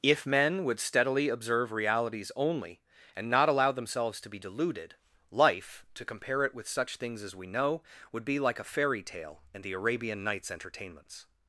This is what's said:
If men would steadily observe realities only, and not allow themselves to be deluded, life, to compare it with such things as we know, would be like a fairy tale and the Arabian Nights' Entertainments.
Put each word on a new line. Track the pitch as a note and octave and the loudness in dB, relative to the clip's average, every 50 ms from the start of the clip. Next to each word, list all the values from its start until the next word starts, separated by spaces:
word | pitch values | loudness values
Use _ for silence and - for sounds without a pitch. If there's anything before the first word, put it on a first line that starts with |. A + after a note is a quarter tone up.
| - | 6
If | C3+ D3+ - - | 6 4 4 4
men | C#3 C#3 C#3 C#3+ D#3 F3 F#3+ F3+ | 4 4 6 6 6 4 2 0
would | C3 A#2 - | 0 0 0
steadily | - - - C3 B2 C3+ C3 C3+ D3 C#3+ | -2 2 4 4 4 6 4 2 2 0
observe | A#2+ A#2+ A2 A#2 A#2 A#2 B2 A2+ | 0 -2 0 0 2 2 2 0
realities | A2 A2 G#2+ G#2 A2 A#2 A#2+ A2+ A2 G#2+ G2 - - | -2 0 2 4 4 4 2 0 -4 -6 -8 -8 -2
only, | - C#3 D#3 E3+ C#3+ F#2+ E2+ F2 _ _ _ _ - - - - | 0 0 0 0 -2 -6 -8 -14 _ _ _ _ -20 -20 -14 -10
and | F#2 G#2 A#2 | -8 -2 2
not | B2 C3 D3 D#3 | 4 6 6 6
allow | C#3+ C#3 C3 C3+ | 6 4 4 4
themselves | C3 B2+ A#2 A2 - B2+ A#2 A2+ G#2 - | 2 0 -6 -4 -2 -2 -2 -2 -2 -6
to | - G#2+ | -12 -12
be | G#2+ | -12
deluded, | G2 G2+ G2 F#2 B2+ E3 F3 B2 E2+ E2 - - _ _ _ _ _ _ _ | -10 -10 -8 -2 -2 -2 -2 -2 -6 -10 -14 -18 _ _ _ _ _ _ _
life, | - A#2 D3+ C#3+ F#2 F#2 - - - - - - - | 4 6 6 6 6 2 -8 -14 -16 -18 -18 -18 -14
to | - A#2+ | -12 -10
compare | - A#2 G2+ - - C3+ C#3 C#3 | -10 -10 -10 -6 -4 0 0 0
it | C3 - | 0 -2
with | A#2+ G#2+ - | -6 -10 -4
such | - C#3 B2+ - - | -2 -2 -2 -2 -4
things | - B2+ A#2+ A#2 G#2+ | -6 -6 -6 -6 -8
as | G#2 G2 F2+ | -8 -10 -10
we | F#2 F#2 | -10 -10
know, | F#2 F#2+ B2 C#3 C#3+ D#3+ D#3+ _ - - - - - - | -6 -2 0 0 0 0 -2 _ -16 -20 -20 -16 -8 -8
would | A2+ A2 | -6 -2
be | C#3 C#3 C#3+ | -2 0 2
like | C#3 B2 A#2 - | 2 0 0 -2
a | G#2+ - | -8 -4
fairy | - D3+ C#3+ C#3+ B2+ G#2 F2+ | 0 2 2 2 2 -2 -4
tale | - - F2 D#2+ D2+ D2 - - - - | -8 -10 -10 -10 -10 -12 -16 -18 -16 -16
and | G2 | -10
the | F#2 G2 F#2 | -6 -6 -4
Arabian | F#2 G2+ A2+ A#2+ A#2 A#2+ A2+ G#2+ G2+ G2 | 0 0 0 0 0 -2 -4 -4 -2 -2
Nights' | G#2+ G#2 F#2+ - - | -2 -4 -4 -6 -10
Entertainments. | F#2 E2 - F#2 - - G2+ F2+ E2+ D2 - _ - - - _ _ _ _ | -10 -10 -10 -12 -12 -12 -12 -12 -14 -16 -18 _ -20 -20 -20 _ _ _ _